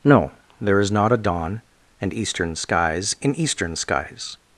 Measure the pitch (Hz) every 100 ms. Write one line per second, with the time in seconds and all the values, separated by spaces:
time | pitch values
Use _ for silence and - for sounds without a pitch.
0 | 143 131 69 - _ _ 101 98 101 104
1 | 104 120 101 87 82 107 _ _ _ _
2 | 95 113 104 - 85 80 - 90 85 80
3 | 104 - 139 151 156 - 85 80 - 71
4 | - - - - _